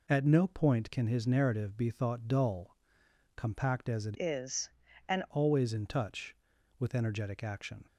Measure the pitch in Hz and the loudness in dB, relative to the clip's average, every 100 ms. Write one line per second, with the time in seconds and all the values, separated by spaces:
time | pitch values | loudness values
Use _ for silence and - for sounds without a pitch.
0 | - 139 143 156 185 - 156 117 107 - | 2 2 6 6 4 2 4 4 0 -2
1 | 113 120 113 131 135 107 104 107 117 - | 0 0 2 4 4 0 -4 -2 -4 0
2 | 120 120 113 135 127 92 90 _ _ _ | -4 -2 -2 2 2 -2 -10 _ _ _
3 | _ _ _ - 110 101 135 127 - 113 | _ _ _ -6 -6 -2 -2 -2 -4 -4
4 | 107 104 170 139 131 - - _ _ - | -4 -4 -4 -4 -6 -8 -8 _ _ -20
5 | - 190 - 143 151 147 120 110 104 139 | -4 -4 -2 0 4 4 2 -2 -2 -2
6 | 101 - - _ _ _ _ _ 123 127 | -4 -8 -14 _ _ _ _ _ -4 0
7 | 113 107 104 98 110 101 - 104 - | -2 -2 -6 -6 -8 -8 -12 -14 -18